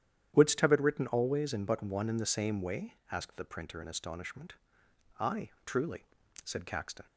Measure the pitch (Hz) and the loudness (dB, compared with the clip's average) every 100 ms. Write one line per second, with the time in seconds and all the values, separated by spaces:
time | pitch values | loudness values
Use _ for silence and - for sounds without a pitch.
0 | _ _ _ - 151 - 151 143 143 - | _ _ _ 8 8 6 6 6 4 0
1 | 127 120 123 143 147 113 101 110 104 98 | 0 2 2 0 -2 -2 -2 -2 -2 -2
2 | 110 113 107 - 107 104 90 107 220 - | -2 -2 -2 0 0 -2 -2 -6 -8 -14
3 | _ 90 - - - - 82 82 82 82 | _ -8 -8 -12 -10 -10 -10 -10 -8 -8
4 | 85 85 90 - 170 - _ _ _ _ | -6 -8 -10 -12 -16 -18 _ _ _ _
5 | _ - 110 214 107 _ - 127 156 92 | _ -4 -4 -2 -10 _ -4 -2 -2 -6
6 | _ _ _ - - - 90 85 - - | _ _ _ -18 -10 -8 -6 -8 -8 -14
7 | - | -16